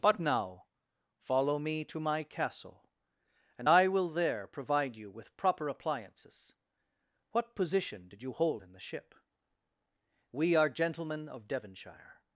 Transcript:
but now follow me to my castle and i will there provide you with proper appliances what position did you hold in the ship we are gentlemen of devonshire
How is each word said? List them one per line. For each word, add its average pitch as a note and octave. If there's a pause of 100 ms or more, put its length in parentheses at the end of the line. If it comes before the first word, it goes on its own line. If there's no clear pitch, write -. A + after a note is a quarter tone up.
but G3+
now A2+ (540)
follow C#3
me D#3
to -
my D#3
castle - (640)
and B2
i F#3
will F#3+
there D3
provide C#3
you G#2+
with G#2+
proper F3+
appliances - (760)
what -
position D#3+
did G2+
you B2+
hold C3+
in F2+
the F#2
ship - (1160)
we E3
are D#3
gentlemen D#3
of A#2+
devonshire G#2 (120)